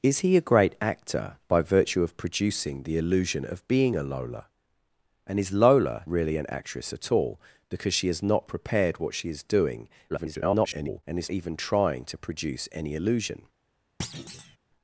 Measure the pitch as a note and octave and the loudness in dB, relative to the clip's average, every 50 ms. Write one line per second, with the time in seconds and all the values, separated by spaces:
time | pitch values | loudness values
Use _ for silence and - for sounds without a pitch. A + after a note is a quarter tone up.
0 | - C3+ C#3 - - F3+ F#3 F3 - - B2 G#2+ G2 F2+ - - G#2+ G#2+ - - | 2 2 2 2 2 4 4 4 6 6 6 6 6 6 2 -2 -4 -4 -4 -4
1 | _ - - C2 G1+ G1+ - - _ _ F2+ E2+ D#2 E2 F#2+ F#2+ - - - F#2 | _ -6 -4 -4 -4 -6 -12 -18 _ _ 4 4 4 6 4 4 4 4 2 0
2 | E2+ E2 _ - - F2+ - - G2+ G#2 - - - D2+ C#2 C#2 C2 D2+ D#2+ D#2+ | 0 0 _ -6 -8 -6 -2 0 -2 0 -2 -2 -6 -6 -8 -8 -6 -2 -2 0
3 | E2 E2+ F#2 F#2 F#2 E2+ - C#2+ C2+ - F2+ F#2 _ - B2 C3 C3+ B2+ A2 D#2+ | 2 2 2 2 2 0 -2 -4 -4 -6 -8 -10 _ 0 2 2 2 2 2 -2
4 | C#2+ C2+ C2+ C2 B1+ A#1+ A#1+ - - _ _ _ _ _ _ _ _ _ _ _ | -2 -4 -6 -6 -6 -8 -10 -12 -14 _ _ _ _ _ _ _ _ _ _ _
5 | _ _ _ _ _ - G2 G2+ G2 F#2 G2 G2+ A2+ B2 C#3 C3+ F#2 C2 A#1 - | _ _ _ _ _ -4 -2 -2 -2 0 4 6 8 8 8 6 4 2 -2 -6
6 | - D#2 E2+ E2+ E2 D#2 D#2 D#2 D2 - - C2+ - - - B1+ - - - - | -6 -2 0 0 2 2 0 -2 -4 -4 -8 -8 -8 -10 -12 -10 -10 -10 -10 -10
7 | - - B2 G#2 C#2+ A#1 G1+ - - - _ _ _ _ - - - G2+ F2+ - | -4 0 0 2 2 0 -6 -12 -18 -20 _ _ _ _ -10 -4 -2 -2 -2 0
8 | - F2+ E2+ D#2+ G2+ G2+ G#2+ - - - - - _ - A#2 G#2 F#2+ E2+ E2 - | 0 0 -2 0 2 2 2 2 0 -4 -10 -10 _ -2 0 2 2 2 0 -2
9 | E2 - - - - E2+ D#2 C#2 - - G#2+ G2+ E2+ C#2 A#1+ A1+ A1+ - _ - | -6 -6 -6 -6 -8 -8 -8 -10 -4 2 2 4 4 2 -2 -6 -12 -18 _ -20
10 | _ _ D#2 C#2+ E2 D#2+ D2 - - E2+ G2 A2 G#2 - - D2+ D2 C#2+ - - | _ _ -6 -6 -6 -6 -6 -4 0 2 2 2 2 0 -2 -6 -6 -6 -8 -10
11 | _ - E2+ F2 E2+ - F#2 F#2+ E2 E2+ D#2+ D#2 - - G#2+ G2+ G2+ E2+ C#2 B1 | _ -6 -6 -6 -4 -4 -6 -6 -6 -6 -8 -8 -4 -2 2 2 2 2 0 -4
12 | B1+ - - - - - E2 - E2 D2+ C2 - - - - D#2+ D#2 D2 D2+ D#2 | -8 -14 -14 -10 -10 -10 -8 -6 -6 -6 -6 -6 -10 -10 -8 -8 -6 -6 -4 -2
13 | F2 G#2+ A#2+ A#2 - - - - - _ _ _ _ _ _ _ _ _ _ _ | 0 0 0 0 -2 -6 -10 -12 -14 _ _ _ _ _ _ _ _ _ _ _
14 | - - - - - - - - - - - _ _ _ _ _ | -12 -12 -12 -16 -16 -16 -18 -20 -20 -20 -20 _ _ _ _ _